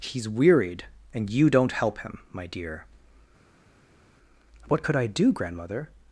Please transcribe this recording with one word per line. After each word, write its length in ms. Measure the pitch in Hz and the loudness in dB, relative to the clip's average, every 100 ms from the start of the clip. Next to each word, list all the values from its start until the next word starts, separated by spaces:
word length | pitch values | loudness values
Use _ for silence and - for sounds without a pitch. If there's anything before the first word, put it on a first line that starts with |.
"He's 240 | - 131 110 | -8 -8 -6
wearied, 580 | 107 160 160 90 90 - - - | 4 6 6 2 -8 -16 -20 -12
and 160 | 120 101 | -6 -2
you 220 | 120 151 | 2 4
don't 220 | 131 127 | 6 2
help 260 | - 113 - | 0 -2 -2
him, 220 | - - _ | -16 -16 _
my 160 | 95 87 | -14 -12
dear." 400 | 90 85 78 - - _ _ _ _ _ _ _ _ _ _ _ _ _ _ _ - - | -10 -10 -12 -16 -20 _ _ _ _ _ _ _ _ _ _ _ _ _ _ _ -20 -4
"What 160 | 143 | -2
could 160 | - 143 | 0 -2
I 100 | 120 | -2
do, 240 | 101 240 | 2 2
Grandmother?" 600 | - 87 87 85 110 151 - _ | 2 -6 -8 -8 -8 -10 -18 _